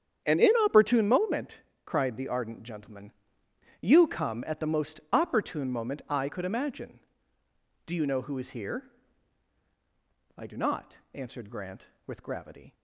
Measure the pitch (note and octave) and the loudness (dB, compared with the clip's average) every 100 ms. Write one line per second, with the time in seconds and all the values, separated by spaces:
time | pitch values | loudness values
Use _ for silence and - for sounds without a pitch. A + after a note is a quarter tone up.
0 | _ _ - D#3+ A#3+ A#4 G#4+ G#3+ G#3 A#3+ | _ _ 0 6 6 6 6 6 6 4
1 | G#3 C4+ G#4+ D3 - - _ _ - D3+ | 4 4 2 -2 -4 -16 _ _ -4 0
2 | C3 A2+ C3+ B2+ A2+ G#2 A2+ G#2+ G#2+ G#2 | 0 -2 -4 -4 -4 -8 -12 -14 -14 -16
3 | G#2 _ _ _ _ _ _ _ E3+ D#4+ | -16 _ _ _ _ _ _ _ 6 6
4 | E4+ - C#3+ A2 C3 D#3 D#3 D#3 D3+ - | 6 0 -4 -4 -6 -4 -2 -2 -2 -10
5 | _ B3 E4+ A#3+ - D#3 C3 B2 A2+ C#3+ | _ 0 2 0 -2 -6 -4 -4 -4 -8
6 | - C#3+ C#3+ - F3+ A3+ C#4+ - G2 - | -4 -2 -2 -4 -4 -4 -6 -8 -14 -16
7 | _ _ _ _ _ _ _ _ - E3+ | _ _ _ _ _ _ _ _ -8 -2
8 | C#3+ C3 A#2+ C3+ B2+ B2 G2+ G#3 - _ | 0 -2 -2 -6 -6 -6 -6 -6 -8 _
9 | _ _ _ _ _ _ _ _ _ _ | _ _ _ _ _ _ _ _ _ _
10 | _ _ _ - A2+ A2+ A3+ - - - | _ _ _ -14 -12 -4 -2 -2 -8 -20
11 | _ - B2 C3 G#2+ A2+ F#2+ F#2+ - _ | _ -10 -10 -10 -10 -10 -10 -12 -18 _
12 | - B2 - G#2 E2 C#2+ C#2+ _ | -12 -12 -8 -8 -8 -18 -20 _